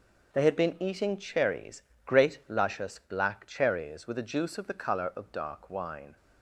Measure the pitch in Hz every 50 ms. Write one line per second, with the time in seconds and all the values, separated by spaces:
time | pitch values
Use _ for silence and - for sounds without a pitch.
0 | _ _ _ _ _ _ _ 139 143 156 151 160 170 170 170 - 185 190 185 -
1 | 214 202 196 196 - - - 165 139 104 87 60 52 52 - - _ _ _ _
2 | _ - 131 135 135 156 - - _ - 110 110 101 98 - - 101 92 - -
3 | _ _ 95 92 98 98 104 - - - - - 139 120 98 87 78 73 78 78
4 | - - 117 123 117 110 - 147 165 165 - - 196 - 190 - - - 104 92
5 | 90 90 - - 104 - - 90 78 76 71 - - - 90 95 90 82 78 71
6 | 71 71 78 _ _ _ _ _